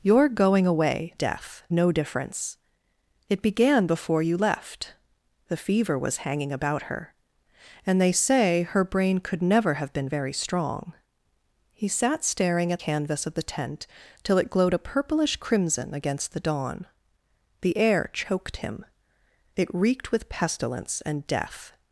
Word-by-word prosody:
Your 245 +9 +7
going 195 -5 +4
away 160 -1 +1
death - - -5
no 175 +1 +4
difference. 155 -4 -3 0.7
It 195 -1 0
began 230 0 +5
before 165 -1 0
you 165 +2 +1
left 210 +2 -2 0.5
the 170 - -2
fever 195 -3 0
was 130 - -3
hanging 140 0 -3
about 145 +2 -2
her; - - -9 0.7
and 185 0 +4
they 180 -1 +5
say 185 -3 +5
her 190 +2 +1
brain 190 0 +1
could 185 0 -4
never 180 -3 +4
have 145 -1 -5
been 140 -2 -2
very 140 -1 -3
strong." 175 -1 -3 0.8
He 205 -3 -4
sat 300 +10 +1
staring 175 -2 +1
at 175 0 -3
canvas 150 -2 -2
of 155 - -6
the 165 - -3
tent 150 - -7 0.4
till 195 - +3
it 180 - +2
glowed 180 -1 +3
a - - +1
purplish 295 - 0
crimson 165 - 0
against 145 -1 -4
the - - -4
dawn. 155 +4 -3 0.8
The 180 -2 +1
air 215 -4 +3
choked 190 -1 -4
him; - - -9 0.7
it 180 -3 0
reeked 220 +11 +1
with 230 -2 -1
pestilence 160 -8 -3
and 150 -1 -5
death. - - -5
175 Hz, 150 wpm, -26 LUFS, 155-200 Hz, 0.8 s, Your